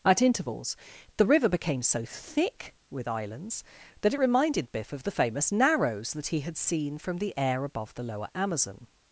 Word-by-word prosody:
At 190 +5 +6
intervals, 255 -1 +1 0.4
the 215 - +6
river 285 -7 +6
became 165 -8 -1
so 120 -1 +3
thick 320 - -3 0.2
with 130 -3 -7
islands 115 - -5 0.4
that 210 - +3
it 285 - -2
reminded 260 - +3
Biff 110 +4 -6
of 140 -2 -8
the - - -1
famous 140 - +1
Narrows 205 - +3
that 150 -1 -5
he 160 - -1
had 160 +3 -7
seen 150 -3 -1
from 175 +3 -5
the 205 +1 -4
air 130 -1 0
above 115 -6 -7
the 120 - -8
lower 105 -3 -7
Amazon. 155 - -1
150 Hz, 185 wpm, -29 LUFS, -, 0.4 s, At